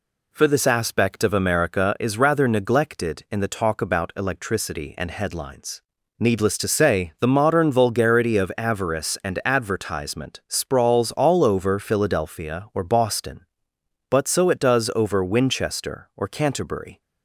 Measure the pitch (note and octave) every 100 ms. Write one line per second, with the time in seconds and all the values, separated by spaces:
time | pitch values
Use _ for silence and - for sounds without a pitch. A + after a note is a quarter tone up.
0 | _ _ _ - D3+ C#3+ C3+ A#2 A2+ -
1 | G2 - G#2+ G2 F#2 F2 E2+ G2+ F#2+ -
2 | A#2 G#2 C#3 C#3+ C3 G#2+ F#2+ B2+ D#3 -
3 | E2+ D2 _ G#2 G2 - A2+ G#2+ G2 F2+
4 | E2 - G2 E2+ - A2 - - C#2+ -
5 | F2 D#2+ G2 E2+ C#2 - - - _ _
6 | _ _ A#2 A2+ G#2+ - G2 - D#3 G2
7 | E2+ _ A#2+ C#3 D#3 E3 D#3+ B2 B2 A2+
8 | A2+ A#2 A#2 G#2+ F#2 G2+ A2+ G#2 F2+ D#2+
9 | - - G2 F2+ B2 C3+ G#2 F#2 - D#2+
10 | D2 D#2 C#2 - _ - - B2+ A#2+ A#2+
11 | A2+ - C#3+ F3+ C3 F#2+ F#2+ G2 - G#2+
12 | G2+ F2 D#2 - D#2 D#2+ G#2+ G2+ F2+ A#2
13 | A2 - - - _ _ _ _ _ _
14 | _ C3 - - F3+ C#3+ C3+ A#2+ A2+ -
15 | G#2+ G2 F#2 A2+ C3 - D#2+ - - -
16 | - - G2+ - D3+ A#2+ D#2+ D#2 - -
17 | _ _